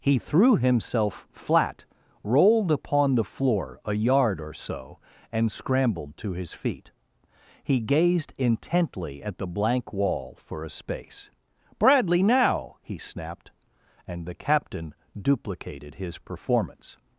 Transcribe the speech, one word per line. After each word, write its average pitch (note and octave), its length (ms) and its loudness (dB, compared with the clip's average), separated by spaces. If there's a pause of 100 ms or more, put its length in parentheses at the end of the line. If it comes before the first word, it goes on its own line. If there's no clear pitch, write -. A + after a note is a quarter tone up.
He C#3 160 2
threw G3 400 4
himself A#2 720 0
flat, - 540 -2 (380)
rolled F3+ 480 4
upon C#3+ 420 2
the A#2 100 2
floor G2 640 0
a G#2 80 0
yard A2 480 2
or D#2 120 -8
so, C#2 440 -8 (340)
and A2+ 200 2
scrambled A2 680 -2
to G2+ 160 -4
his F2 200 -4
feet. - 360 -6 (760)
He C3+ 160 0
gazed D#3 600 0
intently A#2 840 0
at G2+ 160 -6
the F#2+ 100 -4
blank G#2+ 440 -2
wall D#2+ 460 -2
for D#2+ 260 -8
a D#2 60 -8
space. - 600 -12 (480)
"Bradley G3+ 440 4
now!" F#3 600 0
he F#2 160 -8
snapped, - 540 -10 (560)
and F2 180 -6
the F2 80 -8
captain E2 600 -4 (280)
duplicated F2+ 760 -4
his F2+ 220 -8
performance. - 760 -4 (220)